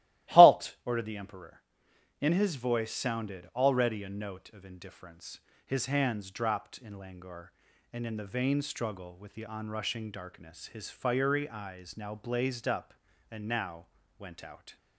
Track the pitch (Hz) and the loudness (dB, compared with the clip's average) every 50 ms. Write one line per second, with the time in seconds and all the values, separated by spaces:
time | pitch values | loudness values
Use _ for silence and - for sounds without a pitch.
0 | _ _ _ _ _ - - 170 175 151 123 - - - - _ _ 123 120 117 | _ _ _ _ _ 6 12 12 12 12 12 6 -6 -14 -14 _ _ -4 -2 -2
1 | 110 110 107 101 98 98 - 95 87 80 - - _ _ _ _ _ _ _ _ | -2 -4 -8 -8 -10 -12 -14 -16 -16 -18 -20 -20 _ _ _ _ _ _ _ _
2 | _ _ _ _ 143 151 170 185 208 196 156 127 117 123 120 117 113 107 - - | _ _ _ _ 0 2 4 4 2 0 0 -2 0 0 0 0 0 -4 -6 -4
3 | - 127 117 113 110 101 98 87 87 92 _ 123 131 139 131 123 123 120 110 104 | -2 -2 -2 -2 -6 -8 -10 -12 -14 -10 _ 2 4 4 6 4 2 2 0 -4
4 | 98 95 98 101 104 101 95 95 _ - - 101 92 95 92 90 92 92 - - | -8 -8 -8 -6 -6 -8 -10 -12 _ -18 -20 -16 -16 -14 -14 -14 -14 -16 -16 -16
5 | - 87 82 80 - - - - _ _ _ _ _ - 135 131 - 131 139 143 | -18 -18 -18 -16 -16 -16 -16 -18 _ _ _ _ _ -4 -4 -4 -2 -2 0 0
6 | 139 127 113 104 95 95 98 - 117 113 107 101 - - - - 123 110 101 98 | 0 0 -2 -4 -8 -10 -6 -2 -2 0 0 -2 -6 -12 -20 -18 -14 -14 -12 -12
7 | 95 95 92 90 90 92 87 87 85 - _ _ _ _ _ _ _ _ - 120 | -12 -14 -14 -14 -14 -14 -14 -14 -16 -18 _ _ _ _ _ _ _ _ -8 -6
8 | 120 117 110 107 104 95 98 127 127 135 143 143 139 - - - 120 110 101 92 | -6 -4 -4 -6 -6 -4 -2 -2 0 2 0 0 -2 -4 -6 -4 -4 -4 -4 -8
9 | 90 87 87 92 101 101 - 110 110 110 110 107 110 107 107 107 107 - - 117 | -12 -14 -14 -14 -16 -14 -12 -12 -10 -8 -8 -8 -6 -4 -6 -4 -4 -4 -6 -4
10 | 110 107 95 101 90 90 - - 85 80 82 - - - - 110 98 - - - | -6 -8 -8 -10 -12 -12 -14 -16 -18 -18 -16 -16 -18 -14 -12 -12 -12 -12 -14 -2
11 | - 123 123 131 135 139 143 143 147 - 113 107 101 98 92 92 92 90 - 113 | -2 0 2 2 2 2 0 0 -2 -6 -10 -10 -10 -10 -12 -14 -16 -14 -12 -10
12 | 104 104 107 104 - 120 120 120 127 135 123 117 - 131 117 110 - _ - _ | -8 -8 -10 -8 -6 -2 0 0 0 0 -2 -2 -2 -2 -2 -2 -4 _ -20 _
13 | _ _ _ _ _ _ 113 107 104 110 117 117 98 90 82 85 82 _ _ _ | _ _ _ _ _ _ -12 -8 -4 -2 -2 -2 -2 -4 -8 -14 -18 _ _ _
14 | _ _ _ _ 101 90 82 - - 78 76 - _ - - _ _ _ _ | _ _ _ _ -14 -14 -12 -12 -16 -16 -16 -18 _ -20 -20 _ _ _ _